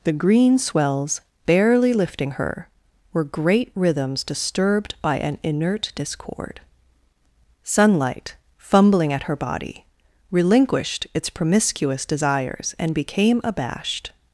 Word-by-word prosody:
The 165 - 0
green 230 +11 +5
swells 145 - -1 0.2
barely 235 +8 +4
lifting 160 - -2
her - - -7 0.4
were 165 - 0
great 175 - 0
rhythms 145 -8 -1
disturbed 195 +8 -1
by 155 -4 0
an 145 - -5
inert 165 +7 -2
discord. 145 0 -9 1.0
Sunlight, 185 -12 +2 0.2
fumbling 195 -6 +4
at 140 0 -3
her 150 - -4
body, 150 - -8 0.5
relinquished 205 +10 +2
its - - -2
promiscuous 165 -7 0
desires 140 -4 -2
and 165 -2 -2
became 205 +10 +1
abashed. 230 -3 -5
165 Hz, 110 wpm, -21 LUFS, 145-210 Hz, 1.0 s, green